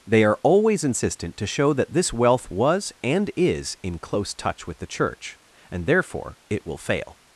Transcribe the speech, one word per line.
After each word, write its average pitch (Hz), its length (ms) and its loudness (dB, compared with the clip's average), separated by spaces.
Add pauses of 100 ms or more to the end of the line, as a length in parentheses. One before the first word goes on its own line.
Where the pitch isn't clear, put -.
They 110 180 6
are 107 200 4
always 202 400 4
insistent 107 540 -2
to 104 100 -6
show 143 260 2
that 131 200 0
this 180 180 0
wealth 120 380 2
was 143 420 0 (120)
and 165 340 0
is 87 440 -2
in 87 180 -6
close - 340 -4
touch - 340 -6
with 85 120 -12
the 87 80 -10
Church, - 520 -6 (300)
and 87 160 -6
therefore - 520 -2 (120)
it 107 160 -4
will 78 120 -8
fail. - 440 -6 (140)